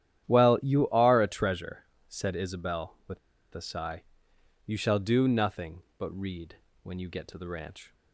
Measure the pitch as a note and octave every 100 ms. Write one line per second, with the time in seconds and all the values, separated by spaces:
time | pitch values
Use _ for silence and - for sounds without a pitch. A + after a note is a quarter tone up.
0 | _ _ - A#2+ B2 A#2+ C3+ C#3 C3+ A2+
1 | A#2+ B2 G#2 - G2+ F2 - - _ _
2 | _ - G2 F2+ F#2 F2+ F2 E2+ D#2+ _
3 | - F#2 _ _ _ - - F2 D#2+ E2
4 | _ _ _ _ _ _ - G#2+ - G#2
5 | F#2+ A#2+ C3 A#2 G#2 - E2 F2 _ _
6 | F2+ F#2 G2 F2 E2 - _ _ - F#2
7 | F2+ F2 - F2 F2 F2 D#2 - - _
8 | _